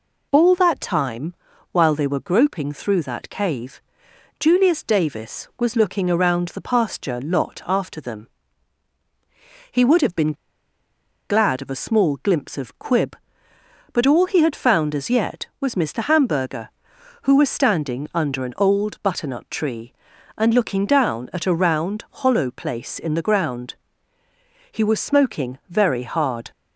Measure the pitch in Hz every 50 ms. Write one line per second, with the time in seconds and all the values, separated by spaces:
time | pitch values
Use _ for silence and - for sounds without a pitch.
0 | _ _ _ _ _ _ - 302 339 359 359 - 359 349 285 - - - 202 156
1 | 139 127 113 117 139 175 175 _ _ _ _ _ _ _ _ 180 165 156 151 139
2 | 147 139 143 135 - - 170 214 285 190 - - 139 143 147 - - - 202 180
3 | 147 127 123 104 - - - - 208 185 143 120 117 135 - - _ _ _ _
4 | _ _ _ _ _ _ _ _ - 311 339 381 392 370 330 - - - 214 196
5 | 175 147 - 110 110 - - - - _ _ - 240 233 - 233 214 - - 208
6 | 185 180 175 170 180 175 175 175 175 170 - - - - 247 240 226 - - -
7 | - 151 123 123 131 156 180 160 - - - - - - 190 196 185 - - 160
8 | - 127 113 107 110 _ _ _ _ _ _ _ _ _ _ _ _ _ _ _
9 | _ _ _ _ _ _ _ _ _ _ - - - _ _ 247 247 240 320 349
10 | 302 196 - - 151 156 147 _ _ _ _ _ _ _ _ _ _ _ _ _
11 | _ _ _ _ _ _ 196 220 214 170 131 131 135 127 135 - - - 220 220
12 | 196 151 143 135 _ 202 185 151 131 - - - 131 - _ _ - - 254 220
13 | 143 135 - _ _ _ _ _ _ _ _ _ _ _ _ _ _ _ _ 240
14 | - 269 294 339 370 370 - 359 311 320 - - - 254 208 165 156 151 147 143
15 | - - 247 240 175 98 - _ - _ _ _ 277 262 - 185 160 147 - -
16 | 208 - 311 320 277 196 156 139 131 127 - 120 113 - _ _ _ _ _ _
17 | - - - _ _ - 277 269 294 - - - 285 233 196 160 147 127 123 127
18 | 147 - - 175 156 147 131 139 131 127 123 - 202 190 202 202 208 214 - _
19 | - 190 175 - - 139 127 113 - _ - - 151 139 120 113 113 120 _ _
20 | _ _ _ - _ - - - 214 233 226 247 220 - - 190 196 196 285 285
21 | 247 160 113 117 123 - - 175 - 190 175 165 185 170 160 151 165 190 208 208
22 | - _ _ - - 262 254 190 139 127 _ - - 156 123 117 120 - - -
23 | - 165 151 165 156 - 214 196 175 139 123 120 123 123 - _ _ _ _ _
24 | _ _ _ _ _ _ _ _ _ _ _ _ _ _ _ - 220 208 220 -
25 | - - 277 285 277 - - - 135 123 131 - _ _ 170 214 208 170 131 120
26 | 123 117 - 165 151 135 123 117 113 - _ _ _ _ _